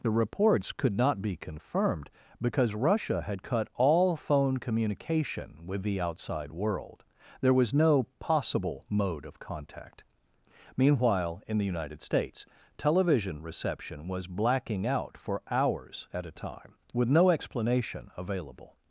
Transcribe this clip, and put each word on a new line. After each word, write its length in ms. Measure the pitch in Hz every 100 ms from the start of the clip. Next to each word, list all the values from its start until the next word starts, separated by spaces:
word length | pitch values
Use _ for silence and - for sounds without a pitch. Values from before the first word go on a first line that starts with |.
The 80 | 117
reports 600 | 110 113 - 214 131 -
could 260 | - 120 101
not 240 | 131 104
be 160 | 104 90
confirmed 720 | - 78 - 185 208 85 73 _ - -
because 320 | 117 - 120
Russia 480 | 107 139 220 - 92
had 220 | 80 98
cut 240 | - 117 107
all 400 | - 131 165 185
phone 420 | 160 - 143 139 131
communication 1080 | - 113 110 101 - 160 - - 62 65 82
with 160 | 98
the 180 | 101 98
outside 500 | 87 82 - 80 76
world. 520 | 80 107 90 - - _ _ - -
There 120 | 127
was 200 | 131 117
no 340 | 143 160 147 113 _
possible 680 | - 156 - 107 90 69 -
mode 360 | 104 98 78
of 120 | 69 -
contact. 680 | - 82 73 - - - _ _ _ _ _ - -
Meanwhile, 680 | - 135 139 123 98 85 85
in 140 | - 107
the 60 |
United 360 | 101 87 76 76
States, 460 | - 143 71 - - - _ -
television 640 | 147 175 175 135 98 76
reception 640 | 82 - 101 76 - 76 85
was 180 | 92
blacking 600 | 90 90 113 131 - 98 110
out 320 | 135 73 -
for 240 | - 101 -
hours 560 | 123 139 82 64 - -
at 120 | 90
a 60 | 87
time, 420 | - 87 60 - _ _
with 160 | 120 120
no 200 | 151 185
explanation 800 | 160 - 123 113 127 117 76 53 -
available. 600 | 92 95 73 62 58 _ _